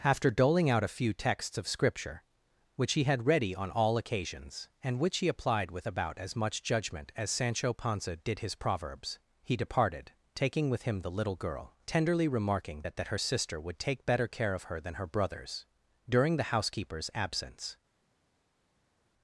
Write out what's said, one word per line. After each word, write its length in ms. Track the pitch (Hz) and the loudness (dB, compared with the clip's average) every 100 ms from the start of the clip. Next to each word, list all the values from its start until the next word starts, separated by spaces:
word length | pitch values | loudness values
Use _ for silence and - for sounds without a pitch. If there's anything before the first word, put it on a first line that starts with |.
After 280 | 143 135 143 | 4 4 4
doling 360 | 107 131 175 156 | 6 6 6 6
out 160 | 117 | 4
a 140 | 101 - | 2 0
few 160 | 120 | 0
texts 460 | 101 127 107 - - | 2 0 0 -2 -6
of 80 | 92 | -6
Scripture, 560 | - 127 - - 80 _ _ _ _ _ | 2 2 2 -10 -12 _ _ _ _ _
which 180 | - 127 | -2 0
he 100 | 160 | 2
had 240 | 135 131 117 | 2 2 4
ready 260 | 160 104 | 4 2
on 160 | 92 95 | -2 -2
all 280 | 113 110 117 | 2 4 2
occasions, 680 | - 107 85 69 69 - - _ | 0 -4 -4 -8 -12 -14 -16 _
and 160 | 131 123 | -4 0
which 200 | 180 - | 0 2
he 80 | 175 | 0
applied 420 | - 131 110 92 | 0 0 2 0
with 160 | 87 | -4
about 320 | 113 98 85 - | -4 -2 -4 -4
as 180 | 92 | -6
much 280 | 117 107 - | -2 -2 -2
judgment 480 | - 117 - 80 71 | 0 -2 0 -8 -10
as 140 | - 107 | -6 -4
Sancho 420 | - 123 113 131 | 0 0 0 -2
Panza 440 | 113 120 101 - | -2 -2 -2 -4
did 240 | 82 - 107 | -6 -4 -4
his 160 | 101 | -4
proverbs, 640 | - 123 92 78 69 - - _ _ | -4 -2 -2 -4 -8 -10 -12 _ _
he 120 | - | -2
departed, 560 | 123 120 - 110 69 - _ _ | -2 2 2 2 0 -14 _ _
taking 380 | - 135 160 147 | -2 0 2 0
with 120 | 120 | 0
him 180 | - 101 | 0 -2
the 100 | 87 | -2
little 240 | 92 104 | -2 -2
girl, 400 | 92 92 69 - _ | -2 -4 -6 -10 _
tenderly 440 | - 165 160 170 160 | -2 2 4 4 2
remarking 540 | 123 101 98 - 76 | 2 2 0 -2 -8
that 160 | 85 - | -8 -6
that 100 | 90 | -4
her 100 | |
sister 460 | 104 - 123 - 80 | -2 0 -2 -2 -6
would 180 | 82 90 | -6 -4
take 260 | - 135 | -4 -2
better 220 | - - 117 | 2 2 0
care 260 | - 110 | 0 0
of 120 | 92 | 0
her 160 | - 82 | -4 -6
than 140 | 85 | -6
her 120 | 85 90 | -6 -2
brothers, 580 | 104 92 67 65 - - _ _ _ - | 0 0 -2 -10 -12 -12 _ _ _ 2
during 260 | 123 147 | 4 4
the 160 | 165 117 | 2 2
housekeeper's 580 | 113 - - 90 80 - | 0 0 -4 -6 -6 -6
absence. 640 | 117 95 - 65 - - - _ _ _ _ _ _ _ _ _ _ _ _ _ _ | -4 -2 -4 -6 -10 -14 -14 _ _ _ _ _ _ _ _ _ _ _ _ _ _